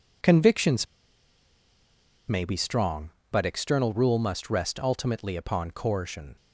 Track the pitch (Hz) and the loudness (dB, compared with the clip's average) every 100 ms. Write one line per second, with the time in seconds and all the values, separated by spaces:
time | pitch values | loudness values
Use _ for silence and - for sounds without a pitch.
0 | _ _ - 170 196 220 165 123 - _ | _ _ 6 8 6 4 0 0 -4 _
1 | _ _ _ _ _ _ _ _ _ _ | _ _ _ _ _ _ _ _ _ _
2 | _ _ - 98 90 92 - 120 95 76 | _ _ -6 -4 -2 -4 -2 0 0 -2
3 | 76 _ _ 107 87 - - 143 120 104 | -10 _ _ -2 -2 -4 -2 0 0 2
4 | 127 117 110 90 - 104 87 - 131 127 | 2 2 0 -4 -2 -2 -2 -4 -4 -2
5 | 127 113 101 87 - 98 85 - 117 101 | -2 -4 -4 -6 -4 -4 -4 -4 -2 -2
6 | 87 - 71 - _ | -4 -10 -14 -18 _